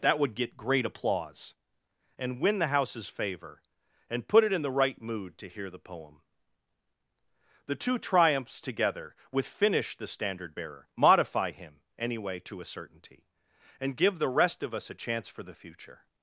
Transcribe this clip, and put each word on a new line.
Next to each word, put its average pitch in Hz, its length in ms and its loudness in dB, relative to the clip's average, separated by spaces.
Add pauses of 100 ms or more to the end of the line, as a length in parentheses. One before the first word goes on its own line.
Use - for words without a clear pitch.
That 156 160 4
would 135 180 2
get 120 220 -4
great 127 280 0
applause, 92 680 -4 (640)
and 127 240 -4
win 202 180 2
the 170 80 0
house's 135 400 -2
favor 85 540 -6 (480)
and 120 180 -4
put 220 160 8
it 214 80 0
in 180 100 2
the 139 100 0
right 135 300 2
mood 107 360 -6
to 98 100 -14
hear 98 220 -8
the 87 100 -12
poem. 78 420 -14 (1400)
The 143 100 0
two 247 220 0
triumphs 156 640 4
together 101 560 -2 (160)
with 131 140 2
finish 190 500 0
the 110 120 -8
Standard 92 500 -6
Bearer, 76 320 -10 (100)
modify 135 540 4
him, 80 300 -18 (180)
anyway, 110 420 -4
to 92 200 -12
a 85 40 -10
certainty, - 640 -14 (520)
and 135 180 -4
give 180 200 2
the 151 120 0
rest 151 340 2
of 120 100 -6
us 110 160 -6
a 95 60 -10
chance 117 340 -4
for - 140 -12
the 87 120 -12
future. - 520 -18 (160)